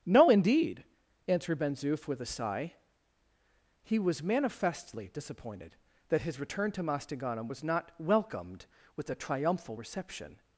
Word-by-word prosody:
"No, 255 - +10
indeed," 245 - +5 0.4
answered 175 -3 +1
Ben 145 -2 0
Zoof, 145 +3 -2
with 140 -4 -4
a - - -6
sigh; 115 - -4 1.1
he 220 0 +1
was 175 -6 0
manifestly 180 - -1
disappointed 105 - -11 0.3
that 160 -1 +2
his 160 -5 -5
return 200 +9 -2
to 185 - -5
Mostaganem 135 -6 -4
was 135 +5 -9
not 170 +1 -1
welcomed 160 - 0 0.3
with - - -8
a - - -2
triumphal 150 -3 -2
reception. 115 0 -10
155 Hz, 135 wpm, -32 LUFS, 130-185 Hz, 1.1 s, No